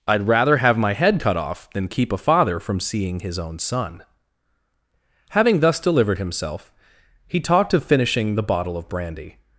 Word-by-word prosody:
I'd 105 -1 +1
rather 120 +6 +5
have 120 -3 +4
my 105 -3 +1
head 185 - +3
cut 105 - 0
off - - -7
than 95 -2 -5
keep 125 +3 -2
a 95 - -1
father 85 -1 +2
from 100 +1 -5
seeing 95 -2 -4
his 90 0 -7
own 80 -1 -9
son." 100 -5 -5 1.3
Having 215 -3 +4
thus 165 0 +3
delivered 120 - +2
himself, 90 -4 -7 0.6
he 175 - -1
talked 175 +5 +2
of 170 - +3
finishing 120 -6 +1
the 110 - -1
bottle 90 -4 -3
of 85 0 -10
brandy. 85 -3 -9
105 Hz, 175 wpm, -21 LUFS, 90-145 Hz, 1.3 s, rather